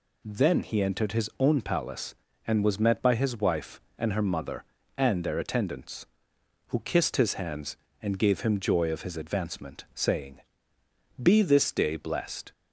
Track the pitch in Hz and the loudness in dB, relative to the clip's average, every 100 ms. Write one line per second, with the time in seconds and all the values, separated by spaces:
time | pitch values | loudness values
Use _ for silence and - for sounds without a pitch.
0 | _ _ 107 104 147 175 - 107 98 95 | _ _ -12 2 4 4 0 0 0 0
1 | 107 110 104 _ 135 151 - 85 64 67 | -2 -2 -4 _ 2 2 0 -4 -4 -10
2 | - - _ _ - 107 104 101 113 113 | -12 -16 _ _ -2 2 2 2 2 4
3 | 127 113 135 117 101 82 - - _ - | 2 2 -2 0 0 0 -6 -20 _ -4
4 | 120 104 101 85 71 64 - _ _ - | -2 0 0 -2 -4 -10 -12 _ _ -2
5 | 131 90 82 80 - 123 95 69 - - | 0 0 -2 -4 -2 -2 -2 -6 -10 -16
6 | - _ _ _ _ _ _ 117 - 175 | -16 _ _ _ _ _ _ -6 2 2
7 | - - 113 - 87 76 73 - _ _ | 2 2 0 0 -6 -6 -8 -14 _ _
8 | 107 95 104 95 113 101 101 90 82 80 | -4 2 2 2 0 0 2 2 2 -2
9 | 92 80 76 98 85 - 69 71 - - | -6 -8 -4 -4 -4 -8 -12 -14 -18 -4
10 | - 85 69 69 _ _ _ _ _ _ | -2 -2 -4 -18 _ _ _ _ _ _
11 | _ - 123 214 180 143 - - 78 78 | _ 0 4 6 6 4 4 0 -2 -2
12 | 80 73 - - - _ _ | -4 -6 -6 -14 -14 _ _